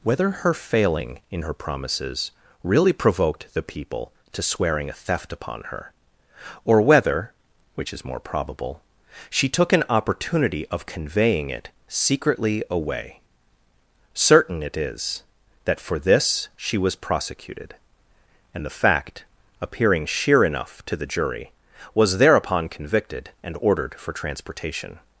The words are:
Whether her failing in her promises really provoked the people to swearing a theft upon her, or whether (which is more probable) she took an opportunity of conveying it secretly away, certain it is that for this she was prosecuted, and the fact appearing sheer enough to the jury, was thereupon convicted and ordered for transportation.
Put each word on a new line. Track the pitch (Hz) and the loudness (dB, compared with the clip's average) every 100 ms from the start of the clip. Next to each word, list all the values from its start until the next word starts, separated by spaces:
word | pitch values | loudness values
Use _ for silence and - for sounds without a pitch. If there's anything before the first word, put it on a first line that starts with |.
Whether | 110 135 190 | 0 0 0
her | 190 180 | 0 0
failing | 160 - 113 101 76 60 58 _ | -2 0 2 4 2 -4 -12 _
in | 90 | -6
her | 80 | -6
promises | 73 - 69 67 - 67 65 - _ _ _ | -6 -6 -6 -4 -6 -6 -6 -8 _ _ _
really | 87 117 190 | 0 4 4
provoked | - 113 92 82 - - | 4 2 4 0 0 -6
the | - | -8
people | - 78 69 58 58 _ _ | -6 -12 -8 -8 -10 _ _
to | - | -6
swearing | - - 87 76 71 | -6 -2 0 0 -4
a | |
theft | - - 87 - | -8 -4 -4 -4
upon | - - 57 | -12 -10 -12
her, | - 50 - _ _ _ _ - - - | -10 -12 -14 _ _ _ _ -20 -18 -8
or | - 113 | 4 6
whether | 113 147 78 73 113 _ _ _ _ | 8 6 6 0 -4 _ _ _ _
(which | - 71 | -10 -8
is | 71 | -8
more | 67 64 | -10 -10
probable) | - 78 69 - 64 - _ _ _ - - | -6 -4 -4 -6 -8 -8 _ _ _ -20 -6
she | - 131 | -2 0
took | - 175 | 2 4
an | 180 - | 4 4
opportunity | 113 - - - 170 120 78 - | 2 2 -4 -2 0 0 -2 -6
of | 87 - | -6 -6
conveying | - 76 92 113 85 71 | -8 -2 2 2 2 -2
it | 58 - _ _ | -8 -12 _ _
secretly | - - 139 151 131 110 107 - | -4 0 0 0 0 -2 -2 -2
away, | 87 76 62 55 - _ _ _ _ _ _ _ _ _ | -4 -2 -6 -10 -20 _ _ _ _ _ _ _ _ _
certain | - - 156 - 85 | -2 6 6 6 -6
it | 73 | -6
is | 87 71 57 - - _ _ _ _ | -4 -4 -6 -10 -10 _ _ _ _
that | - 82 | -4 -4
for | - 80 | -2 -2
this | 82 113 - - - | 4 4 4 -2 -6
she | _ - 104 | _ -4 0
was | 92 | 0
prosecuted, | - - 78 - - - - - - _ _ _ _ _ _ _ | -2 -2 -2 -2 -12 -14 -14 -16 -20 _ _ _ _ _ _ _
and | - | -10
the | 73 | -10
fact | - 110 76 - - - _ _ _ | 2 4 4 -2 -20 -20 _ _ _
appearing | - - 113 85 76 | -10 0 2 2 -2
sheer | - - 139 | -4 2 4
enough | 90 69 - - - | 4 0 -8 -14 -10
to | |
the | 76 | -8
jury, | 73 - 71 58 - _ _ - - | -4 -4 -4 -4 -12 _ _ -20 -4
was | - 107 95 | 2 2 6
thereupon | 143 127 - 87 82 | 6 6 4 -2 -2
convicted | - 76 107 - 64 - _ | -8 -2 -2 -2 -12 -12 _
and | 87 78 | -12 -2
ordered | 107 92 64 | 2 2 0
for | - - | -8 -10
transportation. | - 76 71 - - 80 - 50 - _ _ | -6 -6 -8 -10 -8 -8 -8 -10 -16 _ _